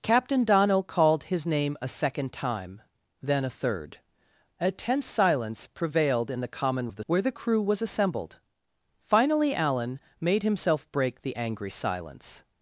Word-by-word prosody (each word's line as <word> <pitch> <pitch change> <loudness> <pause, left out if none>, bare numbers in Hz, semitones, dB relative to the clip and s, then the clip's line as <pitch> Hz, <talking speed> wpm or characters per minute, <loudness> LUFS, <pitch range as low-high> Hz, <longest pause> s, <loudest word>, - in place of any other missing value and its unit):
Captain 250 +3 +3
Donnell 200 -3 +5
called 160 -5 +3
his 175 -4 -2
name 145 -3 0
a 130 - -5
second 135 -1 -3
time, 105 -6 -5 0.4
then 140 0 0
a 130 - -4
third. 105 - -4 0.6
A 180 +2 +2
tense 250 +8 -2
silence 130 - +1
prevailed 150 -7 0
in 125 -1 -4
the 125 - -4
Common 130 0 -2
Of 115 - -10
the 110 - -8
where 175 +3 +2
the 265 - 0
Crew 225 -2 0
was 210 0 +1
assembled. 210 -4 -2 0.6
Finally 285 +6 +4
Alan 130 -5 -1 0.2
made 185 +6 +2
himself 185 -8 +1
break 130 -3 -1
the 130 - -5
angry 110 -4 -5
silence. 90 -6 -6
150 Hz, 155 wpm, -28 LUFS, 125-200 Hz, 0.6 s, Donnell